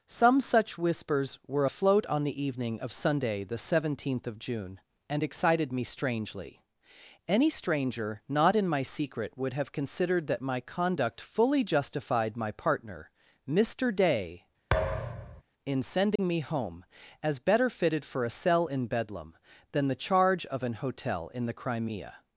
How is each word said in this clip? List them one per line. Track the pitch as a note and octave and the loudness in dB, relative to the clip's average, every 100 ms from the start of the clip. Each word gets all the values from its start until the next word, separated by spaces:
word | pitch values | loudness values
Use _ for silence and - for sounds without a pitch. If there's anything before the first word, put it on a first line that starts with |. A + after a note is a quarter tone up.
| _ | _
Some | - A#3+ C4+ | 4 6 6
such | - A#3 A3 - | 4 2 2 0
whispers | E3+ D#3+ - C#3+ C3+ - - | 0 0 0 0 0 -8 -4
were | C#3 | 0
afloat | C#3 - F#3+ G3+ - | 0 4 4 4 4
on | D3 | -2
the | D3 C3 | -2 -2
evening | C#3+ B2 A#2+ A2 | -4 -2 -4 -4
of | A2+ | -8
Sunday | - D#3+ D3 A#2+ G2+ | -2 0 0 0 -2
the | G2 A#2 | -4 -8
seventeenth | - D#3+ D3+ C#3 C#3 B2+ - | 0 0 0 -4 -4 -4 -6
of | A2 | -10
June, | - A#2 F#2 F#2+ _ _ _ | -6 -6 -6 -12 _ _ _
and | D3 | -4
excited | D3 - F3 E3 C#3+ | -4 0 2 2 0
me | B2+ | -2
strangely. | A#2 - C#3 A2+ G#2 G2+ C#2+ - _ _ _ - - - - | -4 -4 -2 -2 -4 -8 -12 -14 _ _ _ -20 -20 -16 0
Any | G#3 D#4 | 2 2
stranger | - - D3+ C3 A#2 G#2+ G#2+ - | 0 -2 0 0 -2 -6 -6 -2
not | D3 E3 G#3+ | 4 6 4
in | F#3 | 2
my | D3 | 0
secret | C3 - C#3+ - G#2 - | -2 -4 -4 -4 -6 -2
would | C3 | -4
have | B2+ C#3 | -2 -4
considered | - C#3+ - F3 F3+ C#3+ | -4 -6 -2 0 0 0
that | C#3 | -4
my | C3+ B2+ | -2 -4
conduct | - - F3+ F3+ A#2+ - | -6 -2 0 0 -2 -4
fully | - - B3 C#4+ | -6 2 4 4
justified | G#3 D3+ C3+ C#3+ - A#2+ A2 A2+ | 2 0 0 -8 0 0 0 -2
my | A2 | -4
partner, | - E3 C#3+ A2+ E2 - _ _ _ | -2 0 0 -2 -14 -14 _ _ _
Mister | - D#3+ A3+ - B3+ | 0 2 2 0 -2
Day, | G3 F3+ A#2+ F2 F2 _ _ _ - - - - - - - _ _ | 2 2 2 -2 -10 _ _ _ 2 2 -4 -6 -10 -14 -18 _ _
in | - C3+ | -4 -4
sending | A#2+ F#3 G#3 G3 F3+ | -2 0 2 2 0
me | E3+ | 0
home, | C#3 D3+ G#2 E2+ - - - - | -2 -4 -4 -8 -18 -20 -20 -4
as | D#3 C#3 | -4 0
better | - A3 B3+ | 2 4 2
fitted | - E3+ D3+ | 2 0 0
for | - C3+ A#2 | -4 -2 -2
a | |
cell | - F3+ E3+ E3 | 0 2 2 2
in | C3+ A#2 | -2 -2
Bedlam | A#2 G#2+ F#2+ D#2 _ _ - _ | -2 -4 -8 -12 _ _ -20 _
than | D3+ C#3 | -2 0
the | C3 | -2
charge | - F#3+ F#3 F#3 - | 2 4 4 2 -2
of | C3 | -4
an | B2 | -4
hotel | A2 C3+ - B2+ F#2 E2 | -4 -6 -4 -4 -4 -4
in | B2 A#2 | -4 -4
the | |
Crimea. | A#2 C3+ A#2 A2+ G#2 C2 - _ | -4 -4 -4 -4 -6 -10 -16 _